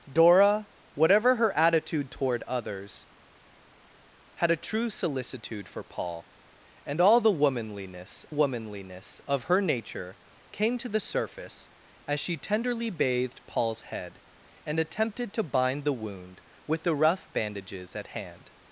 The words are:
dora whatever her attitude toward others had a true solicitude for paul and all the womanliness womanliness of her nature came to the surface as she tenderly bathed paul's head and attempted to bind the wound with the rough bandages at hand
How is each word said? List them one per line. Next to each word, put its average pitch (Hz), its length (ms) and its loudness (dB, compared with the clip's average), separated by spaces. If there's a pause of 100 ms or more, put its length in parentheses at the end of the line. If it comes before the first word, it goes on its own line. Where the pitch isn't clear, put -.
dora 185 600 6 (240)
whatever 208 440 4
her 220 200 2
attitude 156 560 2
toward 123 320 -2
others 107 640 -6 (1300)
had 165 160 2
a 165 40 4
true 226 340 -2
solicitude 123 800 -4
for 107 160 -8
paul 87 480 -8 (540)
and 147 140 -4
all 214 200 6
the 214 120 4
womanliness 107 960 -2
womanliness 107 1000 -2
of 139 160 0
her 190 180 2
nature 107 560 -4 (340)
came 233 260 0
to 240 100 -8
the 208 120 0
surface - 680 -6 (360)
as 147 140 -2
she 170 180 -2
tenderly 233 520 -2
bathed 127 560 0
paul's 113 360 -2
head 92 400 -10 (440)
and 160 140 -2
attempted 220 540 -2
to 214 100 -2
bind 131 400 0
the 143 100 2
wound 95 480 -8 (240)
with 156 180 -2
the 165 120 2
rough 156 360 2
bandages 98 640 -4
at 104 120 -8
hand 90 440 -12 (200)